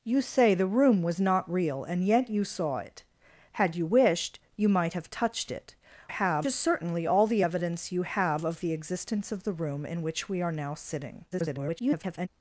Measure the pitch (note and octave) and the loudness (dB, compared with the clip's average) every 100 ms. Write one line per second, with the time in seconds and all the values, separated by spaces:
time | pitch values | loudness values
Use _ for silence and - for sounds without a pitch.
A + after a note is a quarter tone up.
0 | A3+ C4 B3+ - A#3 F3+ F#3+ A3 C#4 G3+ | 2 0 2 4 6 6 2 4 6 6
1 | E3+ E3+ F#3+ F#3 - F3+ E3 C3+ C3+ F3+ | 2 0 2 2 0 0 0 -2 -2 0
2 | F#3 A3+ B3 G#3 G3 - D#3+ B2 - - | 4 4 2 -2 -2 -2 -2 -2 -6 -16
3 | _ _ _ _ _ - F#3+ E3 E3 A#3+ | _ _ _ _ _ 0 0 2 2 6
4 | A#3 E3+ - - _ - G#3 F#3+ E3+ - | 6 4 -4 -12 _ 0 4 4 2 -4
5 | - - A#3 - - A#2 - _ _ - | -8 -2 -2 -2 -8 -10 -12 _ _ -20
6 | - - F#3+ D3+ C4 - E4 F4 E3+ E3+ | -14 -2 0 0 -2 -2 -2 0 -2 -2
7 | E3 F#3 G#3+ A3 E3 E3+ E3+ E3+ - F3+ | 2 4 4 4 2 0 -2 -4 -4 -4
8 | F3+ - F3+ D3+ D#3+ E3+ E3+ D#3+ D#3 - | -2 0 0 0 -2 -4 -4 -4 -4 -8
9 | - G#3 - G3+ G#3 E3 D#3 C#3+ D3 F3 | -4 -4 -4 -6 -6 -4 -4 -4 -6 -4
10 | D#3+ D#3+ - F#3 F3 D#3 C#3+ D3+ - D3+ | -4 -6 -6 -4 -2 -4 -6 -8 -8 -8
11 | C#3 - - F3+ E3 C3+ C#3+ E3+ A#3+ D4 | -8 -14 -10 -4 -4 -4 -6 -4 -2 -2
12 | F#3+ E3 F3+ _ | -4 -6 -8 _